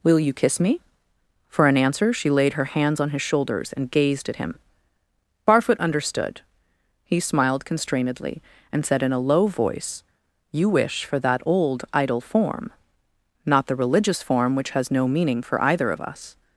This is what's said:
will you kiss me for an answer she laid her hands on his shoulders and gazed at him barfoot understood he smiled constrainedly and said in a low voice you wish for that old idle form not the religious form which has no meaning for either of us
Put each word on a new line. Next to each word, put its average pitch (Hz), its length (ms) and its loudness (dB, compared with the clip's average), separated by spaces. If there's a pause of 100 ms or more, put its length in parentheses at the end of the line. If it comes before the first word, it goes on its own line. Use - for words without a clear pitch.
will 165 160 4
you 139 140 0
kiss - 260 0
me 226 220 0 (640)
for 151 200 4
an 139 100 4
answer 143 340 2
she 156 200 -2
laid 139 220 2
her 135 120 -2
hands 147 340 0
on 147 120 -2
his 143 100 -6
shoulders 127 520 -2
and 131 180 -6
gazed 143 380 0
at 113 80 -8
him - 220 -8 (880)
barfoot 226 340 4
understood - 640 -4 (640)
he 175 160 -2
smiled 135 460 0
constrainedly 127 760 -4 (300)
and 147 140 -2
said 135 160 0
in 131 100 0
a 127 80 -2
low 151 280 2
voice - 560 -4 (480)
you 170 180 0
wish - 340 0
for 139 160 -2
that 127 240 0
old 156 480 0
idle 123 280 0
form - 520 -2 (720)
not 139 220 4
the 131 100 -2
religious 160 460 0
form 127 320 2
which 135 180 -4
has 131 200 -2
no 131 160 2
meaning 135 340 0
for - 180 -4
either 143 300 2
of 73 100 -4
us - 380 -14 (180)